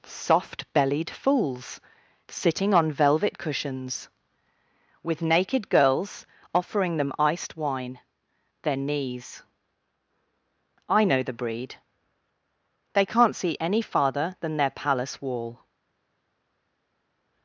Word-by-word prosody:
'Soft - - -1
bellied 145 +3 +2
fools 155 - -1 0.5
sitting 195 +5 0
on 165 -3 +5
velvet 150 +6 +2
cushions 130 -4 -5 0.9
with 165 -1 -3
naked 185 +8 +2
girls 135 +9 +3 0.3
offering 180 -1 0
them 140 -2 -1
iced 150 +3 0
wine 130 -4 -4 0.6
their 145 -3 0
knees 135 -3 -5 1.5
I 215 0 +6
know 135 -9 +3
the 130 - -5
breed. 120 0 -6 1.2
They 200 -1 +4
can't 235 +3 +5
see 170 -4 -2
any 195 +8 +1
farther 145 - 0
than 155 -2 -4
their 140 -2 +3
palace 135 -1 -2
wall. 120 -3 -6
150 Hz, 100 wpm, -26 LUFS, 130-175 Hz, 1.5 s, I